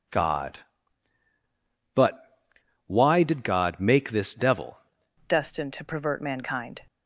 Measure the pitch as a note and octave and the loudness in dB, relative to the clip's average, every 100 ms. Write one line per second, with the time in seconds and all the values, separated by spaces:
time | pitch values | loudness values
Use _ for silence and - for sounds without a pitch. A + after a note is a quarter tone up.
0 | _ G2+ E2 D2+ C#2 - - _ _ _ | _ -2 0 -2 -4 -12 -20 _ _ _
1 | _ _ _ _ _ _ _ _ _ - | _ _ _ _ _ _ _ _ _ 2
2 | B2 - _ _ _ _ _ _ - G2 | 2 0 _ _ _ _ _ _ -2 2
3 | C#3+ F3 D#3+ D3+ A2 F#2 F2+ E2+ G2 C3+ | 4 4 2 0 0 0 0 0 2 2
4 | - G#2+ G2 - B2 G#2 B1 - _ _ | 2 -4 -4 -2 0 0 -4 -16 _ _
5 | _ _ _ E3 D3 - C#3+ - D#3+ D#3 | _ _ _ -2 0 -6 -8 -10 -10 -6
6 | D3 C#3+ D3 C3 B2 C3 A#2+ B2+ - _ | -4 -6 -6 -8 -6 -8 -8 -16 -20 _